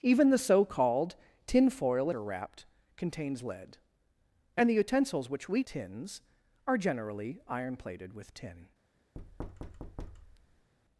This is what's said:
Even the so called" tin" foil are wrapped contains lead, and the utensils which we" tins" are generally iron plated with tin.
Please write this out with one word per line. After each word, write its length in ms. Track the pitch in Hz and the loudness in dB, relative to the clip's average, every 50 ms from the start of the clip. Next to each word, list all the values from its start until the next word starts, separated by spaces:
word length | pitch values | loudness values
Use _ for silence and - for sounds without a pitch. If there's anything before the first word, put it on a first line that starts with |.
| - | 6
Even 280 | 247 247 247 294 269 | 6 6 8 8 6
the 60 | 262 | 6
so 280 | 233 - - 190 196 202 | 4 4 4 6 6 6
called" 500 | - - - 127 123 117 135 160 180 - _ - _ _ _ _ | 2 2 2 2 4 4 2 0 -2 -6 _ -20 _ _ _ _
tin" 220 | - - 247 262 254 - | 2 4 6 6 6 4
foil 320 | - 143 127 123 127 135 160 170 | 2 0 0 2 2 0 0 -2
are 80 | 117 | -4
wrapped 440 | 104 104 95 90 104 - _ - - _ _ _ _ _ _ | -4 -6 -6 -6 -6 -10 _ -20 -20 _ _ _ _ _ _
contains 460 | - 196 170 - 160 151 139 139 120 | -6 -6 -6 -6 -6 -6 -6 -6 -6
lead, 380 | 123 117 92 92 95 - - _ _ _ _ _ _ _ _ _ _ _ _ _ _ _ _ | -6 -10 -10 -10 -14 -18 -20 _ _ _ _ _ _ _ _ _ _ _ _ _ _ _ _
and 140 | - 240 233 | 2 2 4
the 60 | 226 | 4
utensils 520 | 214 202 - 262 269 277 - - 147 127 | 2 2 2 2 0 2 2 -2 -4 -2
which 220 | 120 143 135 - - | -4 -6 -6 -4 -2
we" 140 | 185 254 262 | -2 -2 -2
tins" 560 | - - 147 104 92 95 113 147 202 - - _ _ _ _ _ _ _ _ _ | -2 -8 -10 -10 -8 -10 -10 -10 -12 -14 -16 _ _ _ _ _ _ _ _ _
are 100 | - 262 | -2 -2
generally 640 | 226 180 185 139 120 110 107 104 101 104 117 156 208 _ | 0 2 0 -2 -2 -4 -6 -6 -6 -6 -8 -8 -12 _
iron 280 | - 131 123 127 131 127 | -6 -6 -4 -4 -6 -8
plated 380 | 120 - 104 90 - 92 92 | -8 -8 -12 -10 -10 -12 -14
with 220 | 113 104 95 - _ | -12 -14 -16 -16 _
tin. 340 | - - 98 85 85 85 _ _ _ _ _ _ _ _ _ _ - - - - - - - - - - - - - - - - - - - - - - - - _ _ _ _ _ _ _ _ _ _ _ _ | -14 -14 -14 -14 -16 -20 _ _ _ _ _ _ _ _ _ _ -16 -16 -16 -12 -12 -12 -12 -10 -14 -16 -16 -14 -16 -16 -14 -12 -12 -12 -12 -14 -20 -20 -20 -20 _ _ _ _ _ _ _ _ _ _ _ _